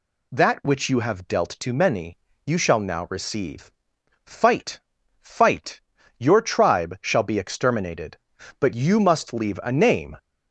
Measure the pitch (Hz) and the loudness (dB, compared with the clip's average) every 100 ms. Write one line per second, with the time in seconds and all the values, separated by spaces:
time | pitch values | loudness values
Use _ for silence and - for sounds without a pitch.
0 | _ _ _ 127 185 - 143 135 - 131 | _ _ _ 0 2 2 -2 -2 0 -2
1 | 113 95 90 98 87 - 127 123 190 101 | -2 -8 -4 -2 -2 -6 -6 0 0 0
2 | 85 - _ _ - 170 - 117 98 85 | -8 -16 _ _ -4 -2 2 2 0 -6
3 | 87 92 - 107 85 69 - _ _ _ | -6 -8 -8 -6 -8 -10 -20 _ _ _
4 | _ _ _ - 233 233 - - _ _ | _ _ _ 2 2 2 -6 -16 _ _
5 | _ _ - - 226 82 - - _ _ | _ _ -20 2 2 2 -10 -18 _ _
6 | _ _ 123 208 220 - 196 98 85 92 | _ _ 4 4 2 2 4 2 -2 -8
7 | - 131 107 104 95 - 127 117 90 82 | 0 0 0 -4 -4 -2 0 0 -4 -8
8 | 76 - _ _ - _ 135 113 143 220 | -12 -16 _ _ -20 _ -2 0 0 4
9 | 190 156 - 117 107 98 123 135 226 110 | 4 2 -2 -4 -4 -4 -4 2 2 2
10 | 73 78 _ _ _ | -4 -18 _ _ _